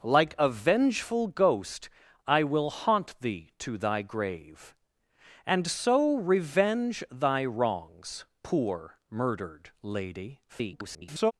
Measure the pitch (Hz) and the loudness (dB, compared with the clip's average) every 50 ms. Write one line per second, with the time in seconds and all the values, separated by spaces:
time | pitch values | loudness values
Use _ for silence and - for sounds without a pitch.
0 | - 113 135 147 160 151 - - 151 135 120 104 104 160 190 240 269 269 220 - | 2 6 6 6 6 4 2 2 2 2 2 0 2 2 4 4 4 2 2 -2
1 | - - 233 233 233 202 - - 196 180 123 101 92 - - - - - _ _ | -4 -4 -2 -2 -2 -4 0 2 4 4 4 2 -4 -10 -12 -14 -16 -18 _ _
2 | - - _ _ _ - 143 151 156 143 147 151 147 151 - - - 233 220 202 | -20 -20 _ _ _ 2 2 4 4 2 2 0 0 -2 -6 -2 2 2 2 2
3 | 180 - - _ 123 120 101 85 80 _ _ _ - 131 117 98 104 107 107 104 | 0 -6 -14 _ -4 -4 -4 -6 -10 _ _ _ -8 -8 -4 -2 -2 0 0 -2
4 | 101 101 - 110 104 95 90 80 76 78 78 - - - _ _ _ _ _ _ | -4 -4 -4 -4 -2 -2 -4 -8 -12 -18 -20 -20 -20 -20 _ _ _ _ _ _
5 | _ _ _ _ - - - - _ - 185 185 170 170 - - - 240 247 285 | _ _ _ _ -20 -20 -20 -12 _ 0 0 0 0 -2 -4 -2 2 2 4 4
6 | 294 302 294 262 185 175 185 196 170 147 139 185 196 208 220 240 240 240 220 - | 4 2 0 0 2 2 2 2 2 0 2 2 2 2 0 -2 -2 -4 -4 -6
7 | - _ - 127 147 139 135 135 135 131 110 113 123 113 101 87 82 80 87 85 | -10 _ -4 -2 0 0 2 0 -2 -2 0 2 2 2 2 -2 -6 -14 -20 -18
8 | 87 - - - - _ _ _ - - 185 156 123 101 92 82 80 80 - _ | -16 -14 -14 -14 -16 _ _ _ -6 -2 0 0 2 0 -2 -4 -6 -14 -20 _
9 | _ _ 107 110 127 127 113 92 98 85 78 73 - - _ _ - 104 104 101 | _ _ -4 -2 -2 -2 -2 -4 -6 -10 -10 -18 -20 -20 _ _ -10 -6 -4 -4
10 | 95 92 85 92 92 113 139 _ _ _ - - 120 101 87 - 104 - - 87 | -4 -6 -8 -10 -12 -12 -14 _ _ _ -8 -6 -6 -6 -6 -10 -12 -12 -12 -16
11 | 85 - 151 - 220 220 - | -14 -12 -4 0 0 0 2